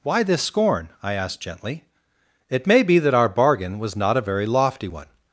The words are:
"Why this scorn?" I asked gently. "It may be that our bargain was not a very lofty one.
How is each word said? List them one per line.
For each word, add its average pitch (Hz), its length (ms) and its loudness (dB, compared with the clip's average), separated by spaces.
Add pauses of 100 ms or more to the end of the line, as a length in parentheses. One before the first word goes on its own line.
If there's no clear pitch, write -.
"Why 196 200 0
this 185 180 0
scorn?" 135 480 -2 (140)
I 101 100 -4
asked 95 280 -6
gently. 107 420 -10 (680)
"It 131 160 -4
may 226 160 6
be 180 160 4
that 147 160 2
our 120 160 4
bargain 101 480 0
was 107 180 -8
not 104 220 0
a 131 40 0
very 101 260 -4
lofty 131 400 -2
one. 80 220 -12 (260)